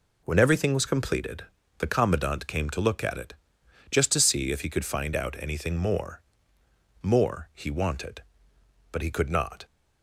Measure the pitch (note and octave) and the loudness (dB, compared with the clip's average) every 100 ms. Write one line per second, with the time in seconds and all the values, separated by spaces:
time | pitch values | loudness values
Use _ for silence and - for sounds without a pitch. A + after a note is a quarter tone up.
0 | _ _ - E2+ C3 D#3 C#3+ C3+ - C3+ | _ _ 2 6 6 6 2 0 0 0
1 | - B1+ - - - _ _ _ D2 - | 0 -4 -4 -12 -16 _ _ _ -2 2
2 | A2+ D#2+ C#2 D2 - D#2+ D2 - A2 G#2 | 4 4 0 -4 -4 -4 -2 0 0 0
3 | - - - - _ _ _ - - C3+ | -4 -6 -14 -18 _ _ _ -20 0 0
4 | C3+ D3+ - C#2+ C2+ C#2 - - - C#2+ | 2 4 2 2 -2 -2 -2 -4 -2 -4
5 | D2 D2 C2 C2 D2+ D2 E2 E2+ G2 G2+ | -2 -2 -4 -6 -8 -6 -2 0 0 0
6 | - - _ _ _ _ _ _ _ _ | -4 -14 _ _ _ _ _ _ _ _
7 | F#2+ B2 E2 - - - D2 D2 F#2 C2+ | 2 4 4 -2 -14 -10 -6 -2 -2 -2
8 | - - - _ _ _ _ _ _ - | -10 -14 -20 _ _ _ _ _ _ -6
9 | D#2+ - C#2+ E2 - - - _ _ _ | -4 -2 0 0 -2 -8 -20 _ _ _